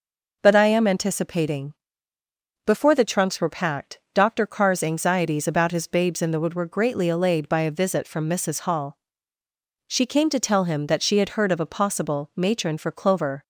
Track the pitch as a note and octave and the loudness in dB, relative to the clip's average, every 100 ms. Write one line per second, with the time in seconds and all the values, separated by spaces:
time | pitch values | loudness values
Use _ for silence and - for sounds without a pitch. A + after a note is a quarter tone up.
0 | _ _ _ _ G3+ G#3 G#3+ A3 A3 F#3 | _ _ _ _ 6 6 6 4 2 2
1 | G3+ - F3+ F3 D#3 C#3+ C#3+ - _ _ | -2 -4 -4 -2 -2 -4 -8 -14 _ _
2 | _ _ _ _ _ _ - G#3+ D4 C#4+ | _ _ _ _ _ _ -2 2 4 4
3 | A3+ - F#3+ - E3+ - F3 C#3+ - - | 2 0 0 0 -4 -2 -4 -6 -10 -20
4 | _ - G#3 - G#3 - G3 F#3 D#3+ D#3+ | _ 2 2 2 -4 0 0 2 -2 -2
5 | F3+ F#3 D#3+ D3+ D#3+ E3+ E3+ E3+ - F3 | 0 0 0 -2 -2 0 0 -2 -2 0
6 | F3+ E3 E3 D#3+ E3 F3 E3+ F#3+ A#3 G#3+ | 0 -2 -2 0 -2 -4 -6 -2 -2 0
7 | F3 E3+ F#3 E3 D3 D#3+ D#3+ D3+ F#3 D#3 | -2 0 0 0 0 -2 0 -2 -2 -2
8 | - E3 D#3 F3+ - D3+ - E3 C#3+ - | -4 -6 -4 -2 -4 -6 -4 -4 -6 -12
9 | _ _ _ _ _ _ _ _ _ - | _ _ _ _ _ _ _ _ _ -4
10 | B3 C#4+ D#4 C4+ - G3+ F3+ D3+ D3 D#3 | 0 2 0 -2 0 0 0 -2 -2 -2
11 | - G3+ G3 - G#3 E3+ D#3+ - G3+ - | 2 0 0 -2 0 0 -4 -2 -2 -2
12 | D#3+ D3 D3 - F3+ A#3 E3+ D#3 E3 - | -4 -4 -6 -4 -2 -2 -4 -4 -6 -2
13 | G3 F#3 D3 C3+ | 0 0 -2 -4